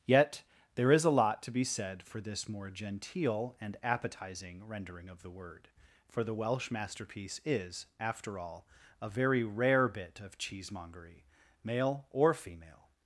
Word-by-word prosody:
Yet 145 +3 +7 0.3
there 125 +2 +5
is 155 +2 +9
a - - +9
lot 110 -8 +5
to 125 - -7
be 125 +1 +2
said 95 -8 -3
for 110 +5 -10
this 105 -1 -5
more 100 -3 -8
genteel 105 - -3
and 105 -2 -8
appetizing 95 -6 -4
rendering 95 -5 -10
of 90 -1 -17
the 95 - -14
word, 90 -2 -15 0.4
for 115 - -1
the 115 0 -4
Welsh 115 +4 -1
masterpiece 105 -2 -7
is, 90 - -2
after 110 -2 -4
all, 85 -1 -10 0.4
a 110 - -6
very 130 +2 +3
rare 125 +4 +5
bit 90 -1 -10
of 100 - -15
cheesemongery, 90 -3 -9 0.4
male 130 +4 0
or 155 +5 +6
female. 80 - -15
105 Hz, 155 wpm, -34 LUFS, 95-125 Hz, 0.4 s, is